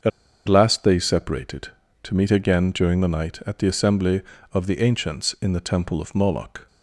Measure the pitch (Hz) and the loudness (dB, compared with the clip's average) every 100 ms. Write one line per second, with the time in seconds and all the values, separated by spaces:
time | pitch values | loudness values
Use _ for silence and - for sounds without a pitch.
0 | 113 _ _ _ 101 98 113 - 104 90 | -2 _ _ _ 4 4 6 2 2 2
1 | - 87 - 69 - 69 - _ _ _ | 2 -2 -2 -8 -8 -14 -14 _ _ _
2 | - 92 98 101 95 90 92 92 90 90 | -4 -2 2 2 2 2 0 0 0 2
3 | 92 80 80 - - - 98 - 104 101 | 0 -2 -6 -8 -12 -2 -2 2 0 2
4 | 92 95 - - - 95 90 87 120 117 | 0 -2 -4 -20 -6 -4 -2 0 0 0
5 | 85 76 - - 101 87 - 90 87 85 | -4 -6 -8 -4 -4 -4 -2 -4 -2 -6
6 | - 98 98 65 - - - _ | -4 -2 -2 -2 -8 -18 -20 _